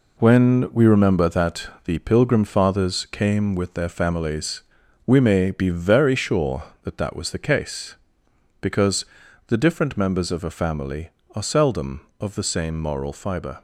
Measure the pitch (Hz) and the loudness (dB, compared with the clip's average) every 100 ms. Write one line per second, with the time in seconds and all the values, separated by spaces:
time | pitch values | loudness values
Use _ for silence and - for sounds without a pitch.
0 | _ _ 117 123 123 127 - 113 113 104 | _ _ 6 6 4 2 -2 4 6 6
1 | 98 92 85 90 85 - - - - 80 | 4 4 2 2 -2 -4 -16 -12 -6 -6
2 | - 113 123 117 104 104 95 98 92 90 | 2 2 4 2 0 2 2 2 -4 -4
3 | - - 104 104 104 90 90 - 85 - | -10 -4 -2 0 -2 -4 -6 -6 -8 -2
4 | 85 85 80 78 - - _ _ _ _ | -2 -2 -4 -6 -8 -12 _ _ _ _
5 | - 135 120 98 92 92 92 87 87 117 | 2 4 6 4 2 0 -2 -2 2 4
6 | 147 131 - 104 69 65 - _ - - | 4 -2 -2 -2 -2 -6 -12 _ -14 -8
7 | 76 - 85 92 - 143 - - - - | -8 -6 -10 -8 -2 -4 -4 -14 -16 -20
8 | _ _ _ _ _ _ 95 - 101 92 | _ _ _ _ _ _ -4 0 0 0
9 | - - - _ _ 113 156 - 151 104 | -8 -20 -20 _ _ 0 0 0 -4 -2
10 | 95 92 85 85 80 - 85 78 69 73 | -2 0 -2 -4 -6 -4 -4 -4 -6 -10
11 | 85 _ _ 107 - 147 147 87 69 67 | -12 _ _ -10 -2 0 0 -2 -8 -12
12 | _ _ 104 101 101 92 82 80 78 69 | _ _ -8 -6 -6 -4 -4 -4 -6 -6
13 | 69 - 104 90 71 - | -8 -8 -8 -6 -8 -12